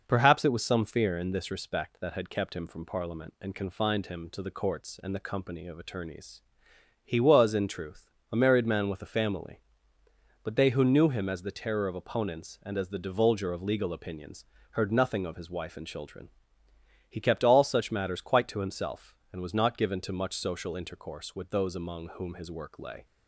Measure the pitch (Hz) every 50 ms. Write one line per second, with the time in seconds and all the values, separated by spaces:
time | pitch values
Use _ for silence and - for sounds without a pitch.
0 | _ - 127 120 120 139 147 - - 147 120 113 - - 120 113 107 - - 120
1 | 113 98 87 85 90 92 92 92 - - 95 - - _ - 82 78 _ _ _
2 | - 87 - 101 92 - - 104 95 - - 87 85 82 - 82 85 - - 92
3 | 87 87 82 80 78 82 _ _ - 98 95 - 101 92 - - 110 107 107 104
4 | 92 - 90 85 85 82 - - 92 92 - - - 98 87 73 - - - -
5 | - 92 95 95 _ - 104 98 92 - 87 80 82 90 78 82 85 - - 92
6 | 85 80 71 - - - - - _ _ _ _ _ _ _ _ _ _ _ _
7 | _ _ 123 117 120 147 151 131 117 107 107 104 101 95 - - 80 76 - -
8 | _ _ _ _ _ _ - 113 127 131 127 123 117 113 110 104 101 101 95 -
9 | 98 - - 113 110 107 98 85 80 - - - _ _ _ _ _ _ _ _
10 | _ _ _ _ _ _ _ _ _ - 113 131 135 135 117 135 131 127 131 147
11 | 160 156 127 113 98 95 95 87 87 98 - - - 113 110 107 101 95 87 90
12 | - - - 117 107 95 82 80 - - - _ _ 101 101 98 92 90 101 95
13 | 85 95 92 98 113 117 113 95 98 90 87 85 92 98 107 107 104 87 85 78
14 | - 92 80 76 73 - - - - _ _ - _ _ - - 110 98 110 123
15 | 127 - - 104 92 85 82 - 87 82 87 85 80 82 - - 80 - - 80
16 | 76 71 - - - - _ _ _ _ _ _ _ _ _ _ _ _ _ _
17 | _ _ - 110 - 123 113 - - 120 123 139 143 - - 120 - - 110 101
18 | 95 92 90 - - - - 123 120 - - 101 95 92 - - 98 73 - -
19 | - - _ _ _ _ - 92 90 90 92 110 110 120 120 - 113 95 98 92
20 | - - 95 90 95 95 - - - 95 90 - - 92 82 90 90 - - _
21 | - 87 76 76 - - _ 98 90 - - 101 95 92 87 90 87 87 85 82
22 | 82 82 - - 92 87 87 95 85 85 85 80 76 76 - - 71 64 57 53
23 | - _ _ _ _